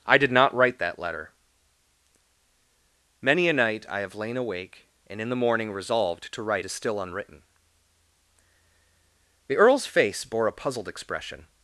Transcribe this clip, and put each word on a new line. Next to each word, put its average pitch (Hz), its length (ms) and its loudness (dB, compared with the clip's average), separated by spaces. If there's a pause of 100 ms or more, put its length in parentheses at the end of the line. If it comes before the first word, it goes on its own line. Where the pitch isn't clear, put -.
I 127 120 6
did 135 140 4
not 127 240 6
write 123 240 4
that 87 200 -4
letter. 80 320 -8 (1900)
Many 165 260 2
a 165 60 2
night 113 340 0
I 101 120 -6
have 95 160 -6
lain 110 200 -6
awake, 95 520 -8 (180)
and 104 160 -12
in 113 80 -4
the 127 60 -2
morning 113 360 2
resolved 98 640 -4
to - 80 -10
write 104 240 -2
is 95 80 -10
still 107 260 -6
unwritten." 90 440 -10 (2000)
The 139 100 -2
Earl's 247 280 6
face 113 400 0
bore 113 220 0
a 98 60 0
puzzled 123 360 -6
expression. 80 560 -12 (180)